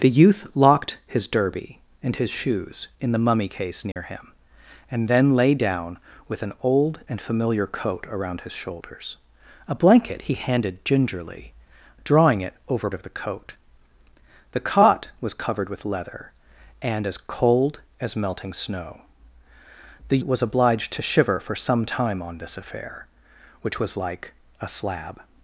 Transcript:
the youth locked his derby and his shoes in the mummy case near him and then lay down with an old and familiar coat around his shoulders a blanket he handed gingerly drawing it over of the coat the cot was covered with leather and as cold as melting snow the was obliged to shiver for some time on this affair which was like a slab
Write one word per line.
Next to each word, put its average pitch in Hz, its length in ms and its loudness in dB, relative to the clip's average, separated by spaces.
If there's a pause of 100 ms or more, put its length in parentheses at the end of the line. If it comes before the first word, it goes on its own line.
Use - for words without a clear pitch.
the 135 80 6
youth 160 460 6
locked 139 500 6
his - 220 -2
derby - 520 -4 (220)
and 131 140 -2
his 120 160 -2
shoes - 560 -6 (120)
in 123 120 -2
the 113 120 2
mummy 113 240 2
case - 380 -8
near 92 160 -6
him - 320 -14 (560)
and 117 180 -2
then 131 280 6
lay 127 180 6
down 90 460 -2 (280)
with 110 140 -6
an 104 200 -6
old 143 460 2
and 110 140 -6
familiar 113 460 0
coat - 420 -6
around 95 320 -6
his - 100 -14
shoulders - 680 -12 (500)
a 165 80 -4
blanket - 480 4
he 147 100 -4
handed 107 500 -2
gingerly 92 680 0 (500)
drawing 139 380 4
it 92 140 -8 (120)
over 110 260 -2
of - 100 -10
the - 120 -18
coat - 380 -10 (1000)
the - 80 -4
cot - 520 4 (100)
was 113 120 -4
covered 101 360 -4
with 98 160 -10
leather - 480 -8 (480)
and 107 260 -2
as 95 80 -4
cold 127 640 2 (220)
as 117 160 -4
melting 95 340 -4
snow 87 460 -8 (1120)
the 135 160 2
was 127 180 0
obliged 120 500 2
to - 100 -6
shiver 104 380 2
for - 160 -8
some 120 280 0
time 101 380 -4
on 85 160 -12
this - 180 -10
affair - 520 -14 (540)
which - 180 -4
was 104 160 -4
like 92 360 -8 (280)
a 98 80 -6
slab 87 560 -6 (200)